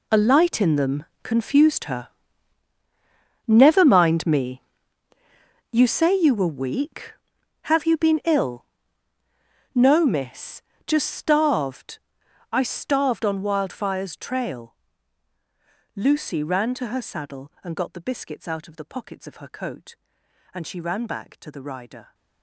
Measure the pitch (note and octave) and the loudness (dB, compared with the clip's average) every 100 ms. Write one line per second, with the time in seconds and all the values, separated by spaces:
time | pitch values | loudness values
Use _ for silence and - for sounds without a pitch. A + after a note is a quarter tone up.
0 | _ G#3+ G#3+ C#4 F4 - F3+ D3 C3+ C#3+ | _ 2 4 4 4 2 2 2 0 -2
1 | - _ - A3+ - C#4+ D#4 - - B2 | -8 _ -2 -2 2 4 4 2 -8 -8
2 | B2 _ _ _ _ _ _ _ _ _ | -10 _ _ _ _ _ _ _ _ _
3 | _ _ _ _ - A3 C#4 F4 E4 F#3+ | _ _ _ _ 4 8 8 8 6 6
4 | E3+ E3 - D3+ B2+ B2+ _ _ _ _ | 4 2 2 0 0 -10 _ _ _ _
5 | _ _ _ _ _ _ _ A3+ B3 - | _ _ _ _ _ _ _ 2 2 2
6 | E4 G4 D#4+ G#3+ F3 C3+ C3 F#3+ C#4+ - | 2 4 2 2 -2 -2 -4 -4 -6 -8
7 | - - _ _ _ _ - D#4 D#4+ E4 | -18 -20 _ _ _ _ -2 0 2 2
8 | D#4+ D#4 - D4 C3+ A#2+ _ _ _ _ | 2 2 2 0 0 -6 _ _ _ _
9 | _ _ _ _ _ _ _ B3 B3+ D#4 | _ _ _ _ _ _ _ 2 4 4
10 | D#4 D#3+ B2 - - - _ _ - D4+ | 2 0 -4 -12 -18 -20 _ _ -4 -2
11 | - - - D4+ D#4 F#3+ C#3 - - - | -2 -8 0 0 2 0 -2 -8 -20 -20
12 | _ _ _ _ _ A#3+ B3 - - C#4 | _ _ _ _ _ -4 -4 -8 -4 0
13 | C#4 A#3 G#3 G3 G3+ G3+ G3 - G3 F#3+ | 0 0 -2 -2 -4 -4 -4 -6 -4 -4
14 | F#3+ - - B3+ A#3 B2+ A#2 _ _ _ | -8 -12 -8 -6 -6 -8 -14 _ _ _
15 | _ _ _ _ _ _ _ _ _ - | _ _ _ _ _ _ _ _ _ -4
16 | A#3 D4 - E3 D3+ F3+ A3+ B3 A3+ B3 | 0 0 -2 -6 -2 -2 -2 -4 -6 -6
17 | - E3 D3 C3+ C#3+ _ F3+ E3 E3+ F3 | -8 -10 -10 -12 -16 _ -10 -6 -8 -6
18 | G#3 B3+ - D3+ - D#3+ D#3+ D#3+ - B3+ | -8 -8 -10 -12 -10 -10 -10 -18 -12 -12
19 | - - - - - - E3+ A#2+ - - | -14 -16 -16 -16 -18 -12 -12 -12 -18 -20
20 | _ _ _ _ _ F3 E3+ F3+ E3 G3+ | _ _ _ _ _ -12 -10 -8 -6 -6
21 | A3+ B2 - - - C#3 C3+ C3 B2 B2 | -6 -8 -12 -16 -14 -12 -10 -12 -14 -18
22 | G#2+ _ _ _ | -20 _ _ _